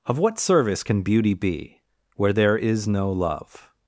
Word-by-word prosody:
Of 120 - -1
what 225 +6 0
service 135 - +2
can 105 -4 -1
beauty 105 +1 +2
be, 90 -4 -6 0.3
where 100 0 +1
there 105 0 +3
is 110 -1 -2
no 100 -2 -1
love? 85 -5 -6
105 Hz, 170 wpm, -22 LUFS, 95-115 Hz, 0.3 s, there